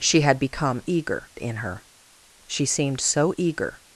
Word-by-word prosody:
She 165 - +7
had 135 -3 +5
become 130 -2 -1
eager 170 -3 -2
in 120 -1 -6
her. 110 0 -8 0.6
She 145 - -1
seemed 135 -2 +1
so 155 +5 +4
eager. 170 -3 -2
140 Hz, 150 wpm, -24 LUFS, 130-160 Hz, 0.6 s, She